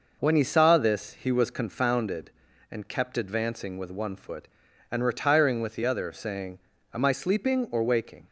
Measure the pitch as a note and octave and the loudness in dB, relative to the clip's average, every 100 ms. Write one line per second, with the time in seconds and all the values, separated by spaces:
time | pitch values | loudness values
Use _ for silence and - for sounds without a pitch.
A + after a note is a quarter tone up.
0 | _ _ D3 D#3+ C3+ E3 D#3+ E3 A2 G#2 | _ _ 2 2 4 6 6 6 4 0
1 | - - B2+ B2 A2+ - A2 - B2 B2 | -4 -6 -2 2 0 0 -6 -2 0 0
2 | G#2+ E2+ D2+ _ _ _ _ G#2+ G#2 - | -2 -6 -10 _ _ _ _ -12 -6 -4
3 | B2+ B2+ G2 A2 A2+ A#2 G2 F#2 F2+ F#2 | -2 -4 -4 -2 -4 -4 -8 -8 -8 -6
4 | G#2+ F#2+ - D#2+ - _ _ _ _ A#2 | -6 -8 -10 -12 -12 _ _ _ _ -2
5 | B2 A#2+ D3 D#3 C#3+ A#2+ A2 - A#2+ A2+ | -2 0 2 4 4 0 -4 -2 -2 -2
6 | F2 - A2 G2 F#2+ F2+ _ _ _ A2+ | -4 -6 -6 -6 -8 -12 _ _ _ -2
7 | C#3 C3 F3 G#3 B3+ C4 B3 A#2+ A2+ A#2+ | 0 0 -2 0 0 -2 -2 -2 2 0
8 | - - - | -2 -18 -20